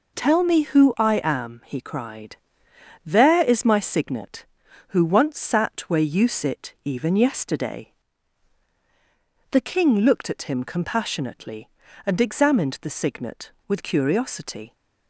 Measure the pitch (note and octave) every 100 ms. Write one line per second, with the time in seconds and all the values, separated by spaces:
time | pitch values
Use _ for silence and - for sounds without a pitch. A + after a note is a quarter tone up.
0 | _ - C4+ E4 F4 E4 D4+ C#4+ C#4 -
1 | A3 G#3+ D#3 C3+ A#2 A#2+ _ C3 - C#3
2 | A2+ A2 G#2+ - _ _ _ _ - -
3 | D#3+ F#3+ C#4 F4 - A#3+ A#3 G#3 - E3+
4 | - B2 - - - _ _ - _ F#3
5 | E3 G3 D4+ - - A3 A3 - - E3
6 | D#3 E3 A#3 - C#3+ - - _ C#3+ B2
7 | D#3+ G3 B3+ - - D3+ A2+ A2+ A2 _
8 | _ _ _ _ _ _ _ _ _ _
9 | _ _ _ _ _ C4+ - F#4 E4 G#3
10 | A3+ - - - - B2+ B2+ F3 E3+ A3+
11 | G#3+ - B2 - - A2 G#2 _ - -
12 | - F3+ A#3+ - C#4+ C4 C#3 - D#3 -
13 | D3 - A#2+ - - _ _ G3+ - D#3+
14 | C3+ G3 B3+ - - G#2+ A2 _ _ _